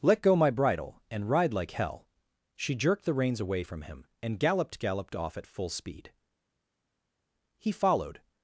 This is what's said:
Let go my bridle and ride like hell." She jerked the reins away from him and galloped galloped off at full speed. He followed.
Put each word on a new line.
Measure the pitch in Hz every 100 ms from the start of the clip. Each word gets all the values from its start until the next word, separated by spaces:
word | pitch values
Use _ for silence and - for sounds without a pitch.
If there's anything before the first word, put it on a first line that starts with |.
Let | 151 220
go | 196
my | 180 151
bridle | 117 135 85 69 - _
and | 110 104
ride | 151 175
like | 101 87 -
hell." | 92 - _ _ _ _ _ -
She | -
jerked | 123 143 202
the | -
reins | 135 127 113
away | 92 95
from | 87 82
him | 76 71 - _
and | 117 104
galloped | 151 190 160 -
galloped | 104 95 92 98
off | 82 -
at |
full | - - 90
speed. | - - 76 - _ _ _ _ _ _ _ _ _ _ _ _ _ _ _
He | 220
followed. | - 196 139 73 73 _ _